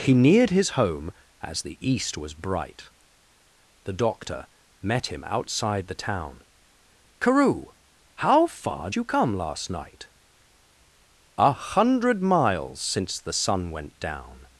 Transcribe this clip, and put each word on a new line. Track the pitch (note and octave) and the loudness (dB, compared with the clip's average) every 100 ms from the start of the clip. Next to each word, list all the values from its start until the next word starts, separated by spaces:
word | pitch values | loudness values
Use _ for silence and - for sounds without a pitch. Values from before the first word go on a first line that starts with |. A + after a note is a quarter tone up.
He | - | 6
neared | B2+ C3 G#3+ B3 | 6 8 6 6
his | F3+ G3 | 2 0
home | - G2+ D2 D#2+ - _ _ | 2 0 0 -8 -14 _ _
as | - D2+ | -10 -8
the | D2 E2 | -10 -6
east | C3 A#2+ - - | -2 -2 -4 -8
was | D2+ | -10
bright, | D#2 F#2+ F2+ C#2 - - _ _ _ _ _ _ _ _ _ | -8 -4 -4 -4 -12 -20 _ _ _ _ _ _ _ _ _
The | - | -10
doctor | F#2 A2+ - - C2+ - _ _ _ | 0 0 -2 -10 -10 -10 _ _ _
met | F#2+ A#2+ - | -2 -2 -2
him | D2+ | -10
outside | D#2+ A2 - - A2 G2+ F2+ | -4 -4 -4 -4 -2 -2 -4
the | F#2 | -8
town: | - G2 D2+ B1+ _ _ _ _ _ _ _ _ | -6 -6 -6 -14 _ _ _ _ _ _ _ _
'Carew! | A#3+ C4+ C4 F2 - _ _ _ _ | 2 4 2 0 -8 _ _ _ _
How | - E3+ C#4+ E4+ | -4 4 4 4
far | - - - G3 | -2 -6 -6 -4
you | A#3 | -6
come | A#3 C#4 E3 F#2+ | -2 0 0 -2
last | E2 D2 - | -4 -6 -8
night?' | E2+ D2 _ - _ _ _ _ _ _ _ _ _ _ _ _ - | -8 -10 _ -20 _ _ _ _ _ _ _ _ _ _ _ _ 4
'A | A#2 | 4
hundred | C3+ - - A#3 C4 A#3+ G#3+ | 4 0 2 4 4 2 2
miles | F#3+ F3 A#2+ F2+ C2 - | 2 4 4 2 -4 -8
since | - G#2+ F#2 - | -4 -4 -4 -6
the | - | -6
sun | - - F#2+ F2 | -4 0 -2 -2
went | D#2+ D2 _ | -8 -12 _
down.' | E2 D2 C2 - - | -8 -8 -12 -20 -20